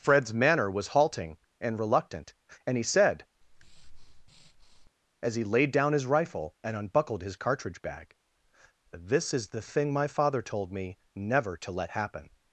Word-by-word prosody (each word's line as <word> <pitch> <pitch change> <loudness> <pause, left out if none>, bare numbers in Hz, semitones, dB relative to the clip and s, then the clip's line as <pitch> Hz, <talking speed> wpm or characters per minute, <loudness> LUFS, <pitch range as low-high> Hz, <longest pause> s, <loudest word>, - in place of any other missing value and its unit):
Fred's 140 -6 +5
manner 125 -3 +5
was 100 0 -3
halting, 140 - +2 0.2
and 115 -2 -3
reluctant, 110 -1 0 0.3
and 125 - 0
he 120 - 0
said, 115 0 +4 2.0
as 120 -1 -2
he 115 - -1
laid 120 +6 +3
down 145 +1 +3
his 145 -3 +1
rifle 150 - 0
and 110 0 -5
unbuckled 105 0 -1
his 100 -1 -8
cartridge - - -3
bag, - - -11 0.8
"This 90 - -1
is 120 -8 -2
the 115 - -8
thing 145 +7 -1
my 145 +1 +1
father 145 -3 +1
told 100 -4 -6
me 95 -1 -8 0.2
never 105 -1 0
to - - -10
let - - -4
happen." - - -6
115 Hz, 155 wpm, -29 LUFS, 100-145 Hz, 2.0 s, Fred's